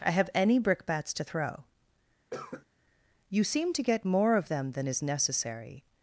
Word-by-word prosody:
I - - +1
have 190 +1 +2
any 225 +7 +4
brickbats 170 -8 -1
to - - -3
throw. - - -5 1.7
You 210 +2 +2
seem 315 - 0
to 290 - 0
get 225 -5 0
more 200 +5 +4
of 190 -7 0
them 135 -4 -4
than 135 +1 -5
is 130 +2 -1
necessary. 135 -3 -2
185 Hz, 160 wpm, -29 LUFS, 135-220 Hz, 1.7 s, any